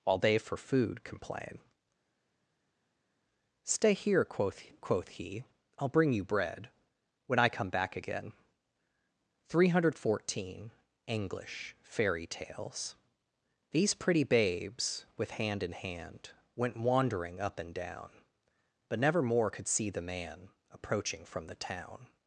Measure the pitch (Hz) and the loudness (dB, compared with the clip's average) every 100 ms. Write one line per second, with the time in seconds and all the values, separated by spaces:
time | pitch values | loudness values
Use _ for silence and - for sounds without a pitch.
0 | - 95 110 107 - - - 135 113 - | 2 4 4 4 0 -8 2 2 2 -2
1 | - - - - - - _ _ _ _ | -10 -12 -8 -8 -8 -14 _ _ _ _
2 | _ _ _ _ _ _ _ _ _ _ | _ _ _ _ _ _ _ _ _ _
3 | _ _ _ _ _ _ - - 220 196 | _ _ _ _ _ _ -6 4 4 4
4 | 208 180 113 - 98 - - - - 98 | 4 4 4 0 -2 -2 -20 -16 0 0
5 | - - 87 101 - _ _ - 139 160 | 0 -12 -8 -8 -10 _ _ -6 2 4
6 | 160 113 90 101 85 - - _ _ _ | 4 2 2 0 0 -4 -16 _ _ _
7 | _ _ - 120 120 - 98 92 95 92 | _ _ 0 4 4 2 -2 0 0 -4
8 | - 98 - - _ _ _ _ _ _ | -6 -8 -8 -16 _ _ _ _ _ _
9 | _ _ _ _ _ 165 180 175 165 - | _ _ _ _ _ 4 6 6 4 2
10 | 117 104 - 117 92 95 110 _ _ _ | 0 0 0 -6 -8 -10 -14 _ _ _
11 | - 110 95 95 - - - - - - | -4 -2 -2 -6 -8 -12 -14 -16 -8 0
12 | 101 82 82 - - - 104 - - - | 0 0 -6 -10 -10 -10 -10 -8 -12 -14
13 | _ _ _ _ _ _ _ 156 202 - | _ _ _ _ _ _ _ 0 2 0
14 | - 170 139 120 101 90 95 - - - | 2 2 6 4 4 0 -6 -6 -6 -6
15 | - - 113 - 107 101 90 87 101 87 | -12 -6 -6 -2 -2 -2 -4 -6 -8 -8
16 | 82 - - - _ - 120 113 117 127 | -12 -16 -20 -20 _ -4 -2 0 2 4
17 | 131 98 87 90 98 - 85 87 87 - | 4 0 -4 -4 -4 -4 -8 -8 -8 -10
18 | - - _ _ _ _ _ _ _ 113 | -14 -20 _ _ _ _ _ _ _ 2
19 | 143 170 123 117 107 - - - 104 90 | 2 4 2 2 2 -2 -4 -2 -2 -4
20 | 87 90 85 78 92 _ _ - - 107 | -6 -6 -8 -12 -18 _ _ -18 -4 -2
21 | - 82 82 - 82 92 - 92 - 98 | -2 -8 -10 -10 -10 -12 -8 -8 -10 -16
22 | 127 _ | -20 _